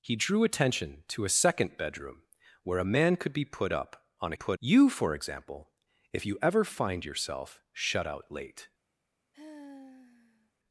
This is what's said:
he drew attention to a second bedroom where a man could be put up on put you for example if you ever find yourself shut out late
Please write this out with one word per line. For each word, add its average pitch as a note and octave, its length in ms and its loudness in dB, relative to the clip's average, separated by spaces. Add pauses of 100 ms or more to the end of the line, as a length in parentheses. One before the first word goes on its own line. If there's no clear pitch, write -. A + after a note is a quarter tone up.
he A#2+ 140 -2
drew G3+ 280 2
attention G#2+ 680 0
to G#2+ 160 -4
a F#2+ 40 -2
second - 480 2
bedroom D2 460 -8 (400)
where F2+ 160 0
a F2+ 60 0
man D3 300 4
could D3+ 180 -6
be C#3+ 120 -2
put - 260 -2
up - 360 -6 (120)
on E2+ 140 -4
put F#2+ 260 -4
you B3 300 8
for F#2 240 0
example C#2+ 560 -10 (420)
if - 140 -4
you G2+ 160 -2
ever F#3+ 240 4
find F#2 400 -2
yourself - 560 -8 (100)
shut - 360 -2
out C#2+ 240 -10
late C#2 380 -12 (2000)